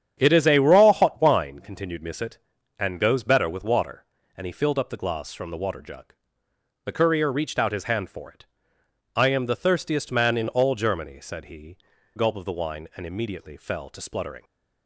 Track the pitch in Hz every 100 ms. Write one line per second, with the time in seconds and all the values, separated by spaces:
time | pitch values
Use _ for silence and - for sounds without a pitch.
0 | _ _ 139 165 151 143 139 185 214 196
1 | 165 - 156 110 71 71 - 95 95 85
2 | 82 - - - _ _ _ _ 98 90
3 | 107 127 107 131 85 90 104 117 76 -
4 | _ _ _ - 92 - 147 139 127 87
5 | 92 80 71 - 87 85 95 76 73 67
6 | - _ _ _ _ _ _ _ - -
7 | 165 156 151 131 151 - 110 104 - 113
8 | 92 - 71 _ - _ _ _ _ _
9 | _ - 131 135 123 117 180 175 - 151
10 | - 123 120 117 113 123 135 120 113 87
11 | 76 69 - 85 - 80 78 85 _ _
12 | _ - 113 104 90 85 82 78 80 -
13 | 85 95 113 90 - 73 - 87 69 -
14 | - 104 80 64 _ _ _ _